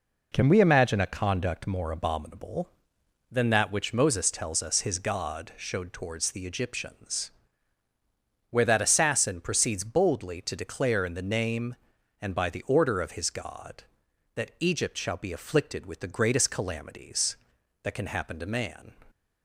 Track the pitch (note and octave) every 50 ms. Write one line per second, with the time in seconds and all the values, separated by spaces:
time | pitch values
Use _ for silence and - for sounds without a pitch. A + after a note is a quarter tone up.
0 | _ _ _ _ _ _ - - - C3+ F3 A3 G3+ E3+ D3+ C3+ B2+ - A2+ G2+
1 | F#2 - - - A2 G2+ G2 F#2 F2 F2+ D#2+ - - G#2+ F#2+ F#2 F2 D#2+ D#2+ E2+
2 | F2 E2 D#2+ D2+ D2+ D#2+ D#2+ D#2+ - - G2+ D#3+ F3+ _ _ _ _ _ _ _
3 | _ _ _ _ _ _ A2+ B2 A#2+ A#2 A2+ G#2+ G#2+ F#2+ G2+ G2+ - - - A2+
4 | C#3 D#3+ B2 F#2 - - - - F#2 E2 E2 - - D#2+ - - - A2+ F#2 F2+
5 | F#2+ G#2+ G2+ F#2+ E2+ D2+ D#2 D#2 E2 - - - - - - G2 F2+ F2 - -
6 | F2+ E2+ E2 E2 - - - G2+ F#2 F2+ F2+ - B2+ B2 - - - - - _
7 | - _ - - - - _ _ _ _ _ _ _ _ _ _ _ _ _ _
8 | _ _ _ _ _ _ _ _ _ _ - A#2+ A#2 A2+ A2+ G#2+ G2+ - - -
9 | E3 D3+ C#3 - - - F#2+ E2+ - - G#2 - - B2+ G#2+ F#2 G2 A2 - E3
10 | G3 F#3 C#3 A2 G2 F2+ F2 E2+ - - G2+ F2 F2+ - - - C#3 B2+ A2+ G2+
11 | F2+ F2 E2+ F#2 F#2 F#2+ A2 A2+ A2+ A2+ A2+ A#2 A#2 A#2+ B2 _ _ _ _ _
12 | _ _ _ _ - G2+ F2+ F#2+ F2+ F2 - F2+ - - C3 B2 B2 B2 G#2+ F2+
13 | E2 D#2+ - - E2+ - _ F2 D#2+ - - - - - - - - _ _ _
14 | _ _ _ _ _ _ _ - A2+ - _ _ D#3+ F3+ F3 - A2+ F2+ _ -
15 | - A2 F2+ F2+ - F#2+ E2 - - - - D3+ - - - E2 - - D#2+ _
16 | - F2+ - - A2+ A2+ B2+ B2+ - - - - G#2 F2+ E2 D2+ D2+ - - -
17 | C2 D2+ - - - - - _ _ _ _ _ _ _ _ _ _ G2+ - -
18 | G2+ F2+ - F#2 - - F2 D#2 E2+ G2 A2 B2 A#2 E2 - - B1 B1 - -
19 | - - _ _ _ _ _ _